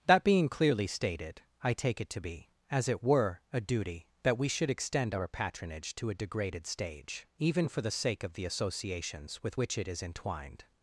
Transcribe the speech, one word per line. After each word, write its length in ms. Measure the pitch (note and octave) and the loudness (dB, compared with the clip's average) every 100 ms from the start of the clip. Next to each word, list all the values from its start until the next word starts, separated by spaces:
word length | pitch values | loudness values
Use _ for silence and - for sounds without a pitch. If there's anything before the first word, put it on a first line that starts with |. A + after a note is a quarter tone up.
| - | 8
That 160 | F#3 | 8
being 260 | G3+ G3 D3+ | 8 6 4
clearly 380 | - D#3 A2 G2 | 4 4 4 0
stated, 540 | - G#2+ E2+ D#2+ - _ _ | 0 -2 -2 -8 -12 _ _
I 120 | B2+ | -2
take 280 | A#2+ C3 A2 | 2 0 -2
it 80 | - | -6
to 100 | G#2 | -6
be, 280 | F2 E2+ - _ _ | -8 -10 -16 _ _
as 200 | C#3 B2+ | -2 0
it 140 | A#2 | 0
were, 380 | A#2 C#3+ G2+ F2 _ | 4 4 4 -2 _
a 80 | C3 | -6
duty, 480 | G2 A#2+ F2 E2 _ _ | 0 0 0 -6 _ _
that 140 | C3 A#2 | 2 2
we 100 | C#3 | 0
should 220 | - D#3 | 0 0
extend 440 | B2 - D3 A#2 | 0 0 0 0
our 140 | G2+ F2+ | 0 -4
patronage 680 | - G2 - F2+ D#2 - | -2 -4 -4 -10 -8 -10
to 140 | - A#2 | -6 -6
a 60 | |
degraded 520 | G2 G2+ G#2+ G2 E2+ - | -4 -4 -2 -4 -4 -8
stage, 600 | - F2+ D2 - - - _ | -6 -6 -6 -12 -12 -14 _
even 300 | D#3 E3 E3 | 2 2 0
for 140 | - | 0
the 100 | A2 | -2
sake 320 | - B2+ G#2+ | 0 -2 -2
of 100 | F#2+ | -6
the 120 | E2+ | -4
associations 960 | F2+ - G2+ - G2+ F2+ - D#2+ D2 - | -4 -2 -2 -2 -6 -4 -6 -8 -10 -8
with 140 | A2 - | -6 -2
which 200 | B2 - | -2 -2
it 100 | F#2+ | -4
is 160 | F2 | -4
entwined. 600 | F2+ - - D#2+ C#2+ - - _ | -6 -6 -6 -6 -8 -16 -20 _